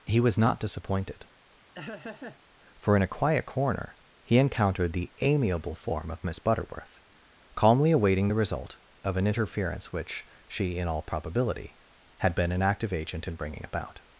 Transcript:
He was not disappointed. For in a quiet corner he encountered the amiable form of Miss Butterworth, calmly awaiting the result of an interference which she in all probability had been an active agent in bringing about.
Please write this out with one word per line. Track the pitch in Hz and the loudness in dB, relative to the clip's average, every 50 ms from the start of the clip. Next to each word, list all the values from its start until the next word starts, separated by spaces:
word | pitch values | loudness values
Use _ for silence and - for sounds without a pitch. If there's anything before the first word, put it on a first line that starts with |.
| _ | _
He | - 104 117 | 4 4 4
was | 120 123 - | 4 4 4
not | - 110 117 110 - | 4 4 4 2 0
disappointed. | - 104 - - - - 98 95 95 - - - - - - _ _ _ - _ _ _ - - 147 220 220 190 - 226 214 - 269 226 143 - _ _ - - - - - | -2 -4 -4 -4 -2 -2 -2 -2 -2 -4 -10 -12 -16 -20 -20 _ _ _ -20 _ _ _ -14 -12 -12 -12 -12 -12 -12 -14 -14 -12 -14 -16 -16 -18 _ _ -20 -20 -20 -20 -20
For | - - - 104 | -6 0 2 4
in | 101 | 4
a | 95 - | 2 0
quiet | - - 139 147 160 123 - | 0 -2 0 2 2 0 -2
corner | - - 127 139 131 - - - - - - - - _ _ | -4 -4 -2 -2 -2 -2 -4 -6 -10 -14 -20 -20 -20 _ _
he | - - 117 123 | -2 4 4 4
encountered | 139 139 - - 107 98 95 - 90 85 | 4 4 2 2 2 2 2 2 -2 -2
the | 85 90 87 - - - | 0 -4 -6 -6 -6 -2
amiable | 131 139 147 147 127 98 90 82 78 80 80 | 0 2 2 2 2 0 0 -2 -4 -6 -10
form | - - - 82 78 80 82 | -8 -6 -6 -6 -4 -4 -8
of | 82 - - | -8 -6 -6
Miss | 87 80 - | -6 -6 -2
Butterworth, | - 113 113 - - - - - - - - - - - - - - - - - - - - | 0 0 0 0 -2 -8 -10 -14 -14 -16 -20 -20 -20 -20 -20 -20 -20 -20 -20 -20 -20 -14 -2
calmly | - 107 110 120 131 147 160 | 4 6 6 6 6 6 4
awaiting | 165 131 104 98 95 95 98 | 4 6 6 4 4 4 4
the | 101 107 | 2 2
result | 110 107 98 87 65 67 - - - - - - - - | 2 0 0 -2 -4 -6 -10 -14 -18 -20 -20 -20 -6 -6
of | 98 90 | -2 0
an | 92 95 | 2 2
interference | 104 104 120 110 - - 107 95 85 80 82 - - | 2 2 0 -2 -2 -2 -4 -4 -4 -4 -6 -8 -6
which | - 85 76 - - - - - - - - | -6 -6 -6 -6 -8 -10 -10 -14 -20 -20 -16
she | - - - 98 90 87 | -12 -4 -2 -2 -2 0
in | 87 87 85 | -2 -2 -2
all | 80 78 | -2 -4
probability | - - - 78 - 85 85 117 127 110 78 - - - - - - - - - _ - - - | -4 -4 -6 -6 -6 -2 -2 0 0 0 -2 -4 -8 -14 -18 -20 -20 -20 -20 -20 _ -20 -8 0
had | - 92 85 | 0 0 2
been | - 87 85 | 2 0 0
an | 90 90 | 2 2
active | 95 98 101 - - 101 | 2 2 2 0 -2 -4
agent | 95 80 78 - - 80 - | -2 -4 -4 -6 -8 -8 -6
in | - 82 | -8 -8
bringing | - 76 76 78 - - | -6 -8 -8 -8 -10 -10
about. | - - 85 78 - - - - - - | -6 -6 -6 -6 -6 -14 -20 -20 -20 -20